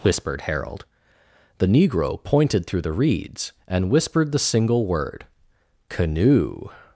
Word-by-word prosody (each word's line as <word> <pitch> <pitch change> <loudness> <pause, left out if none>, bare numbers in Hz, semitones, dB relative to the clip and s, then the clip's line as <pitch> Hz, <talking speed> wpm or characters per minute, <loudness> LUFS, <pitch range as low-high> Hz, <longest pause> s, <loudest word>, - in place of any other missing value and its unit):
whispered - - -1
Harold. - - -6 0.7
The 95 - +2
negro 150 - +2
pointed 140 - +2
through 90 0 -3
the 80 -1 -4
reeds, 80 - -2
and 95 +1 -1
whispered 155 0 +2
the 145 - +1
single 115 -2 +2
word 85 -5 -4 0.6
"Canoe." 90 - +1
110 Hz, 120 wpm, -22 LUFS, 90-145 Hz, 0.7 s, The